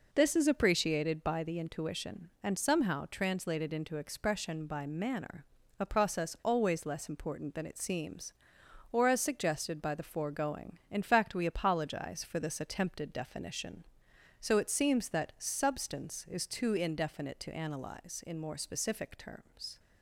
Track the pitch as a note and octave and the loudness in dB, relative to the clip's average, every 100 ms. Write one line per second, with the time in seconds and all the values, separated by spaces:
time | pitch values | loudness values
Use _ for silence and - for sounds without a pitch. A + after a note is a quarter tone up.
0 | _ - D4+ E4+ D4+ - G#3+ E3+ E3 D3+ | _ 4 6 6 4 6 6 6 4 2
1 | D#3 D#3+ D#3 E3 D#3+ E3+ E3 - D#3+ - | 2 0 0 0 -2 -4 -4 -4 -4 -4
2 | - G3 E3+ _ G#3 F#3+ - D#4+ A3 C#3+ | -8 -10 -14 _ -2 0 4 4 4 0
3 | D3+ - F#3+ F#3 - D#3+ D#3 D#3 D#3 D3+ | -4 -2 0 0 0 -2 0 -4 -4 -6
4 | D3 - G#3+ G3+ - D#3+ D3+ D3 C#3+ D#3 | -6 -2 0 0 -4 -6 -4 -4 -4 -2
5 | A3 A#3+ - - - _ _ _ G3 A3 | -2 -2 -6 -12 -18 _ _ _ 0 2
6 | G#3 - E3 - A3+ A#3+ G#3 E3 D3+ D3 | 2 2 -4 -2 2 4 4 2 -2 -6
7 | - D3+ E3 D3 D3+ D#3+ D#3 - - F3+ | -6 -6 -6 -4 -6 -6 -8 -6 -2 -2
8 | D3+ E3+ - _ - - - - - A#3 | -4 -10 -14 _ -20 -20 -20 -20 -2 4
9 | B3 B3+ D4+ C4 F3 D#3 - D#3 D#3 D3 | 4 4 0 2 0 0 -4 -4 -4 -4
10 | - E3 D3 D3 D3+ - - - _ G3+ | -4 -2 -2 -2 -2 -2 -10 -16 _ -4
11 | - - - F3+ E3+ - G3 E3+ D3+ - | 6 6 6 0 0 4 4 4 0 -4
12 | - - - E3+ D3+ - - - F#3 - | -6 -8 -4 -2 -2 -4 -6 0 -2 -2
13 | D3+ - B2+ - - - - - - - | -6 -6 -6 -8 -8 -8 -8 -12 -18 -20
14 | _ - - _ - G#3+ - - C#4+ B3+ | _ -20 -20 _ 2 2 4 2 4 4
15 | - E3 - - - - C#4 C4 - C#3+ | 2 -2 -2 -6 -6 2 0 0 -6 -6
16 | D3+ - - F#3 - - A#3+ G3 E3+ D#3 | -8 -10 -8 -6 -4 0 2 2 0 0
17 | D#3 - C#3 - - - D#3 C#3+ B2+ - | -4 -4 -8 -8 -8 -6 -4 -4 -8 -12
18 | - - - D#3+ D#3 D3+ - - - G#3+ | -10 -12 -8 -6 -6 -6 -6 -2 -2 -2
19 | - - - - - - - - _ _ | -6 -8 -14 -14 -18 -12 -12 -12 _ _